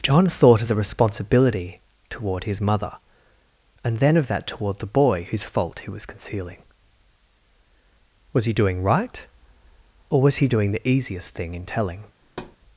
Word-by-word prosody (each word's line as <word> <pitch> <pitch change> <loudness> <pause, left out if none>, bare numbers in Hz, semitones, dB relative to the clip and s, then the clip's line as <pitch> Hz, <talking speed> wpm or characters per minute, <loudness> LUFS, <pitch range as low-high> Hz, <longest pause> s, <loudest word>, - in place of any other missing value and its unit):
John 165 +7 +5
thought 120 -9 +6
of - - -4
the 115 - 0
responsibility 105 -1 +1 0.3
toward 95 -2 -6
his 100 -3 -4
mother 105 0 -2 0.9
and 115 -2 -2
then 145 +7 +4
of 155 -5 +1
that - - -4
toward 100 -2 -5
the 110 - -8
boy 110 -6 +2
whose 110 -2 -2
fault - - -4
he - - -12
was - - -5
concealing. 90 -3 -5 1.7
Was - - +2
he 115 - 0
doing 95 -4 0
right 190 - -1 0.8
or 140 -4 +2
was 140 0 +6
he 140 - +3
doing 110 -5 0
the 110 +4 -5
easiest 125 -9 0
thing 85 -1 -8
in 90 +1 -11
telling? 100 0 -5
110 Hz, 155 wpm, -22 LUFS, 95-130 Hz, 1.7 s, thought